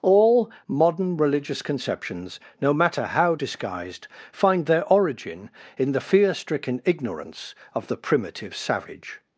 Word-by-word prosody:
All 220 +4 +6 0.2
modern 170 +4 +2
religious 145 -2 0
conceptions, 90 -9 -6 0.2
no 140 +1 +3
matter 170 +3 +2
how 170 +1 +2
disguised, 90 - -7 0.2
find 185 -5 +2
their 160 0 +3
origin 130 - +1 0.3
in 130 +1 0
the 135 -2 0
fear 190 - +4
stricken 135 -5 -4
ignorance 170 -9 -4 0.2
of - - -5
the - - -3
primitive - - -3
savage. - - -5
155 Hz, 130 wpm, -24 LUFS, 135-180 Hz, 0.3 s, All